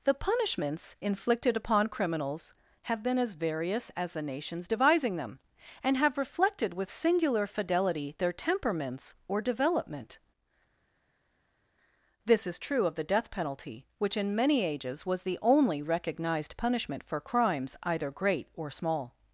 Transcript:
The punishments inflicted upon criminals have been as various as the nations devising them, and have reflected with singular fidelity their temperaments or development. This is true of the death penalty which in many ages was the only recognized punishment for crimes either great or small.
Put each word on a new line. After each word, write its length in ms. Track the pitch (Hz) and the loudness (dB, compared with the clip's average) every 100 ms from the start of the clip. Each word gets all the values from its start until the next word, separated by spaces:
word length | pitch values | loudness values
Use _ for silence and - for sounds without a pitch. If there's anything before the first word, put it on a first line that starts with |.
The 100 | - | 2
punishments 800 | 269 - 480 440 - 147 156 - - | 2 2 2 2 0 -2 -4 -8 -6
inflicted 560 | 202 196 - 233 262 | -4 -2 0 2 2
upon 320 | 220 - 214 214 | 0 2 2 2
criminals 680 | - 180 160 139 160 - _ _ _ | 0 -2 0 -2 -4 -10 _ _ _
have 200 | - 226 | -6 -2
been 160 | 233 254 | 0 0
as 160 | 240 | 0
various 560 | 160 165 156 170 214 - | 0 -2 0 0 -2 -4
as 180 | - 180 | -6 -4
the 100 | 165 | -4
nations 440 | 151 131 - 170 175 | -4 -6 -6 -8 -4
devising 480 | 214 269 330 254 | 2 4 4 2
them, 240 | 175 117 - _ _ - - | -2 -6 -10 _ _ -20 -4
and 120 | 262 | 0
have 220 | 262 294 285 | 2 2 2
reflected 560 | 269 - 392 - 208 | -4 0 0 2 -2
with 160 | 175 190 | -2 -6
singular 560 | - 330 349 320 226 | 0 2 4 4 2
fidelity 720 | 202 - 180 180 196 160 143 - | 0 -4 0 2 2 0 -4 -2
their 160 | 175 | -2
temperaments 800 | 175 - 381 247 170 135 131 - - - | 0 -2 0 0 -2 -4 -6 -12 -20 -4
or 140 | 202 | -2
development. 760 | 214 220 320 349 - - - - _ _ _ _ _ _ _ _ _ _ _ _ _ _ _ _ _ _ _ _ 220 | 0 2 2 2 -2 -10 -12 -18 _ _ _ _ _ _ _ _ _ _ _ _ _ _ _ _ _ _ _ _ 4
This 220 | 226 - | 4 4
is 100 | 165 | -6
true 260 | - 277 | -2 2
of 120 | 180 151 | 2 0
the 80 | |
death 260 | 156 202 - | 0 0 0
penalty 560 | - 156 139 156 113 - _ | -4 -4 -4 -10 -14 -16 _
which 180 | 202 214 | -2 0
in 180 | 202 | 0
many 300 | 208 269 285 | 2 2 2
ages 420 | 180 147 127 147 185 | 0 -2 -6 -6 -2
was 160 | 180 | -2
the 160 | 190 180 | -2 0
only 400 | 233 285 254 147 | 4 6 6 2
recognized 760 | 147 165 - 160 165 160 151 - | 0 0 0 -2 -2 -2 -4 -4
punishment 480 | 240 240 - 139 | 0 0 -2 -8
for 160 | - 151 | -4 -6
crimes 560 | - 240 226 151 135 - | 0 2 2 2 -4 -6
either 260 | 175 160 143 | -4 -2 -2
great 380 | - 196 160 - | 0 0 0 -4
or 140 | - 151 | -8 -8
small. 460 | - 165 156 127 _ _ | -4 -2 -2 -4 _ _